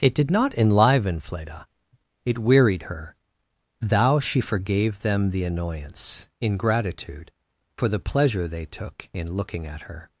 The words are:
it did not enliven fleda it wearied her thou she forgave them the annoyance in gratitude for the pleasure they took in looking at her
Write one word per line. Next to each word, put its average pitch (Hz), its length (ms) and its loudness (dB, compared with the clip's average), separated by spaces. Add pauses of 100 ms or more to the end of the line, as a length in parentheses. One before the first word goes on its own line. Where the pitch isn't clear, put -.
it 131 140 4
did 147 160 2
not 247 260 2
enliven 107 600 4
fleda 80 480 -12 (580)
it 120 140 -2
wearied 113 440 6
her 80 320 -12 (640)
thou 113 400 4
she 139 220 0
forgave 101 640 -2
them 101 260 2
the 92 140 -2
annoyance 85 840 -6 (120)
in 104 180 -2
gratitude 98 720 -4 (480)
for 120 100 0
the 101 120 0
pleasure 110 480 0
they 82 180 -8
took - 480 -14
in 85 180 -6
looking 90 360 -6
at 78 140 -10
her 80 280 -14 (100)